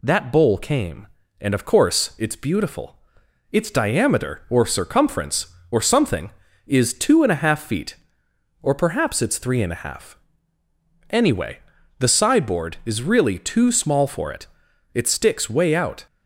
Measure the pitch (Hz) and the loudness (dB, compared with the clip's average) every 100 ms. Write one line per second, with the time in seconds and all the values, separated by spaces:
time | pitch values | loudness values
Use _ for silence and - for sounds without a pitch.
0 | 120 190 120 156 147 95 - 143 90 67 | 0 -2 0 2 4 2 -2 -4 -4 -10
1 | - _ _ _ 101 101 - 214 92 - | -20 _ _ _ -4 -4 2 4 4 0
2 | - - 107 - 139 190 190 - 60 _ | -4 -6 -6 -4 -2 -2 -2 -6 -12 _
3 | _ _ _ _ _ 214 226 - 104 131 | _ _ _ _ _ -2 0 -2 0 2
4 | 277 143 71 76 - 123 113 - 87 247 | 2 0 -2 -12 0 2 2 0 0 2
5 | 302 - 71 - - - - - - 277 | 2 -2 -4 -6 -8 -16 -4 -2 2 2
6 | 311 82 87 - _ _ - 135 120 - | 2 -2 -8 -18 _ _ 0 2 2 -2
7 | - 320 277 147 156 151 - 92 - - | 4 4 4 2 0 -2 -2 -6 -6 -16
8 | _ _ _ _ _ _ 135 139 170 208 | _ _ _ _ _ _ -2 0 0 0
9 | 320 - 113 - 123 123 90 - - - | -2 -2 -4 -4 -2 -2 -2 -6 -12 -14
10 | - - _ _ _ _ _ _ _ _ | -18 -20 _ _ _ _ _ _ _ _
11 | _ 226 220 98 62 - _ _ _ _ | _ 2 2 0 -4 -10 _ _ _ _
12 | 127 - 214 254 117 87 82 - 113 110 | 0 2 4 2 0 -4 -4 -8 -8 -6
13 | 135 240 135 98 - 226 247 233 151 143 | 2 2 2 -2 -2 0 2 2 0 0
14 | 139 - 76 - - _ _ _ _ 120 | 0 -2 -8 -10 -16 _ _ _ _ -4
15 | - - 220 - - 120 175 160 143 - | -2 2 0 0 -4 0 0 0 -2 -8
16 | - _ | -20 _